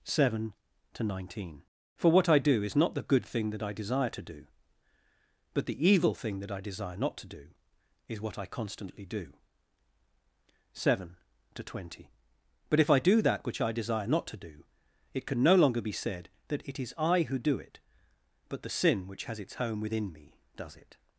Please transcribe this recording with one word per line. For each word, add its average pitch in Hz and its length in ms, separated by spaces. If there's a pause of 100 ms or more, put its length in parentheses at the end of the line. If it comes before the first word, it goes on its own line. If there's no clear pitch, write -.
Seven 110 500 (420)
to - 80
nineteen 92 580 (340)
For 170 160
what 180 160
I 156 120
do 131 240
is 104 120
not 151 200
the 135 80
good 127 200
thing 110 280
that 104 100
I 104 100
desire 110 380
to - 120
do; 76 260 (1040)
but - 140
the 123 200
evil 147 280
thing 101 240
that 98 120
I 98 80
desire 95 380
not 127 200
to - 100
do, 76 220 (580)
is 110 120
what 104 200
I 98 80
constantly 101 580
do. 90 280 (1400)
Seven 92 440 (360)
to - 80
twenty - 480 (600)
But 147 100
if 151 100
I 143 80
do 208 220
that 123 240
which - 160
I 117 120
desire 110 360
not 151 200
to 104 100
do, 78 260 (480)
it 131 140
can 120 160
no 160 120
longer 131 280
be 104 100
said 92 380 (180)
that 143 180
it 139 140
is 123 160
I 170 280
who 127 140
do 120 220
it, - 200 (680)
but 135 140
the 147 80
sin 110 360
which 98 200
has 110 120
its - 180
home 113 260
within 107 320
me 76 240 (180)
does 82 220
it. - 180 (240)